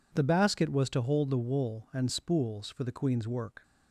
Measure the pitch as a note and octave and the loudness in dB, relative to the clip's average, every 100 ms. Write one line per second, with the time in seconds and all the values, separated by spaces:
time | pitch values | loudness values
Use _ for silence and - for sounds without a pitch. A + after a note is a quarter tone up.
0 | _ - C3+ E3+ G3+ - D#3 C#3 C3 C#3 | _ 0 2 4 4 2 0 2 2 0
1 | A#2+ D3 C#3 C3 A#2+ C#3 B2 A2 - C3+ | 2 2 2 0 0 0 -2 -4 -8 -2
2 | B2+ - - E3+ A#2 G#2 - - B2 - | -2 -2 0 0 0 -4 -12 -6 -6 -2
3 | C#3 B2 A2 B2 A2 - _ _ _ | 0 0 0 -4 -6 -12 _ _ _